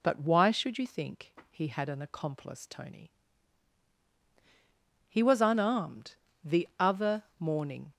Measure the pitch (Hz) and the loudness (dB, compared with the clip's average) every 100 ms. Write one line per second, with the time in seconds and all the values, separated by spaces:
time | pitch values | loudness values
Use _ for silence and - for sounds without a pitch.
0 | 165 - 147 170 196 220 262 226 254 - | 0 -2 2 4 4 2 -4 -6 -8 -6
1 | 139 - - - - - 156 131 139 139 | -8 -10 -20 -20 -20 -8 -6 -4 -6 -6
2 | 143 - 151 135 - - - - - - | -10 -8 -8 -8 -14 -16 -14 -14 -14 -14
3 | - _ _ _ _ _ _ _ _ _ | -20 _ _ _ _ _ _ _ _ _
4 | _ _ _ _ _ _ _ _ _ _ | _ _ _ _ _ _ _ _ _ _
5 | _ 220 233 254 220 226 208 247 156 113 | _ 2 4 6 4 4 2 0 -4 -10
6 | - - _ _ 151 170 - - 185 190 | -18 -20 _ _ 0 0 0 2 2 2
7 | 208 214 _ _ 160 151 147 127 139 | 0 -2 _ _ -2 -2 -4 -8 -12